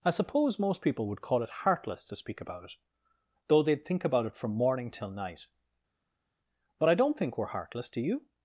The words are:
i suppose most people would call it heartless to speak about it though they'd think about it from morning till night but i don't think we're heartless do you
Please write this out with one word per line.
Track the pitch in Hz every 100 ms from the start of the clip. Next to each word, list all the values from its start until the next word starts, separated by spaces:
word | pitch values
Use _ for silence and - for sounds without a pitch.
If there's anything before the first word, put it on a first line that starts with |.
i | 180
suppose | 165 202 285 294 208
most | 196 185
people | 156 127 104
would | 101
call | - 123
it | 117
heartless | - 196 180 - 104
to | -
speak | 104 - -
about | - 90
it | 85 - _ _ _ _ _ _ -
though | 156
they'd | 151 147
think | - 180
about | 160 127
it | 110
from | - 113
morning | 107 123 131 120
till | - 104
night | 98 95 82 - _ _ _ _ _ _ _ _ _ _ _ _ _
but | 156
i |
don't | 175 277 302
think | 147 113
we're | 101
heartless | 98 85 120 -
do | -
you | 135 269 _ _